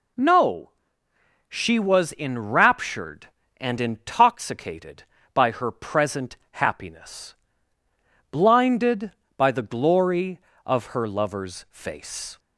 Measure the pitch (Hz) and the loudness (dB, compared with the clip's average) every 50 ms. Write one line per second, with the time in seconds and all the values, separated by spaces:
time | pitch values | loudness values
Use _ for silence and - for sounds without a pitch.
0 | _ _ _ - 254 330 359 359 262 131 90 82 - _ _ _ _ _ _ _ | _ _ _ 0 2 4 6 6 4 2 0 -4 -12 _ _ _ _ _ _ _
1 | _ _ _ _ _ _ _ _ _ _ - - - - 233 226 202 190 190 185 | _ _ _ _ _ _ _ _ _ _ -10 -6 -2 0 0 0 2 4 4 2
2 | 170 151 - - 156 135 127 120 107 104 117 165 202 240 240 - - - - 123 | 2 0 -6 -8 -6 -6 -6 -6 -6 0 4 4 6 4 4 0 -6 -8 -8 -8
3 | 87 78 76 - - _ _ _ _ _ _ _ 131 123 120 117 123 117 113 107 | -10 -10 -14 -18 -20 _ _ _ _ _ _ _ -6 -4 -2 -2 -2 -4 -4 -6
4 | _ - - - 233 240 - - - - 123 - - 101 82 82 - 73 71 - | _ -12 4 6 6 6 6 -2 -10 -10 -10 -10 -10 -12 -12 -12 -14 -18 -20 -20
5 | - _ _ _ _ _ _ 135 127 117 110 - 127 117 - _ - - - 156 | -20 _ _ _ _ _ _ 2 2 2 0 -4 -6 -6 -6 _ -16 -2 0 0
6 | 147 143 - 143 131 117 - _ _ _ _ - 147 117 - - 98 87 80 80 | 0 0 -2 -8 -8 -10 -14 _ _ _ _ -2 -2 -2 -2 -4 -14 -16 -16 -18
7 | - - - - - - _ _ _ _ _ _ _ _ _ _ _ _ _ _ | -20 -20 -18 -18 -18 -20 _ _ _ _ _ _ _ _ _ _ _ _ _ _
8 | _ _ _ _ _ _ - 143 185 220 233 247 254 254 247 214 240 240 240 196 | _ _ _ _ _ _ -2 2 4 6 6 6 4 2 2 2 0 0 0 -2
9 | 220 196 _ _ _ _ _ - 131 135 120 127 110 - 120 117 135 160 175 185 | -6 -12 _ _ _ _ _ 0 2 2 2 0 -6 -4 -4 0 2 4 4 4
10 | 185 180 180 175 185 185 180 _ _ _ _ _ _ - 127 123 - - - 127 | 2 2 0 -2 -4 -6 -8 _ _ _ _ _ _ -2 -2 -2 -2 -4 -4 -4
11 | 117 107 98 101 107 98 101 101 95 92 87 - - _ _ - - 90 76 76 | -4 -2 -2 -2 -2 -2 -2 -8 -8 -8 -12 -16 -20 _ _ -12 -12 -12 -12 -12
12 | - - - - - - - _ _ _ _ | -14 -14 -12 -12 -12 -14 -16 _ _ _ _